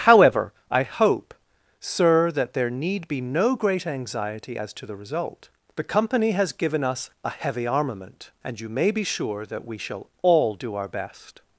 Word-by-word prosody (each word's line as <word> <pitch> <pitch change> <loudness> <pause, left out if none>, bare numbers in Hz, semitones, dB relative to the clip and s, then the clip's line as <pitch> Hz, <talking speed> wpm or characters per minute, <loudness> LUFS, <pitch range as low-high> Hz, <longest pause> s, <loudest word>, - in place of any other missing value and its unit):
"However, 230 0 +9 0.2
I - - +4
hope, - - +1 0.4
sir, 170 -1 +4
that 145 - -2
there 125 -3 0
need 170 +8 -3
be 145 -4 -3
no 170 - +2
great 195 -6 0
anxiety 120 -5 -6
as 105 -1 -6
to - - -11
the 105 - -9
result. 100 +1 -7 0.3
The - - -3
Company 220 +1 +2
has 190 -7 +1
given 155 -3 -1
us 130 0 -3
a - - -3
heavy 125 -5 -4
armament, 120 -9 -3
and 115 -4 -8
you 110 - -9
may 135 - +2
be 220 -1 -2
sure 105 - -3
that - - -8
we 115 -2 -9
shall - - -8
all 165 - +5
do 105 +1 -7
our 100 -1 -4
best." - - -10
140 Hz, 180 wpm, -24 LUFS, 115-180 Hz, 0.4 s, However